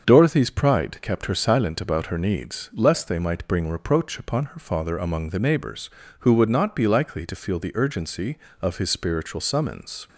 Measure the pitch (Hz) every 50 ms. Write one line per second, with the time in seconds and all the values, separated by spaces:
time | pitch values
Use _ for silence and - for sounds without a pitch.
0 | _ - 120 143 170 160 - 160 123 - - - - 143 135 87 73 - - -
1 | - - 95 - - - 95 - - - 113 135 113 80 82 - - - 78 80
2 | 78 - 87 82 87 101 101 71 - - - - - - - - 110 139 165 -
3 | - - 90 85 87 85 85 85 - - 98 87 82 80 82 82 _ - 143 160
4 | 170 - - - - - 117 123 143 135 - 165 - - 95 80 80 82 85 82
5 | 90 85 82 80 80 78 90 95 110 139 160 143 - 55 55 - - - - -
6 | - - - _ - 127 117 113 113 110 113 139 196 214 - - 117 104 104 123
7 | 147 - - - 82 - 95 - - - 92 82 95 87 - 110 131 143 - 95
8 | 82 - - - 90 120 151 _ - - - _ - 92 - - 98 - - -
9 | - 87 82 80 80 - - 80 - - - 147 156 104 52 50 - - - -
10 | - _ _